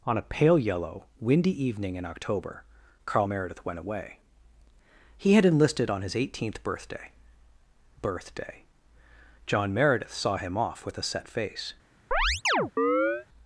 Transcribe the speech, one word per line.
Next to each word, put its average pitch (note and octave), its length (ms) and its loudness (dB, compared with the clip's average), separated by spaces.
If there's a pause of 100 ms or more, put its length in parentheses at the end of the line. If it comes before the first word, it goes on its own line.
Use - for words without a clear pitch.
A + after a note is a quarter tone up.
On A#2 140 0
a G2 60 -2
pale D#3+ 340 4
yellow, F#2 480 -2 (140)
windy C#3+ 440 2
evening G#2 320 -2
in F2+ 100 -8
October E2+ 580 -6 (420)
Carl G#2+ 220 2
Meredith F#2+ 400 -6
went F2 140 -6
away. F#2 400 -8 (1000)
He G3 160 4
had G#3 120 8
enlisted D3 460 4
on G2 120 -2
his F#2+ 120 -6
eighteenth A2+ 480 -4
birthday - 480 -8 (920)
birthday. - 600 -6 (840)
John G2+ 260 0
Meredith B2+ 400 2
saw G2+ 240 -2
him F#2 200 -6
off G#2+ 280 -4
with - 140 -8
a F2+ 40 -6
set - 240 -6
face. - 460 -8 (1700)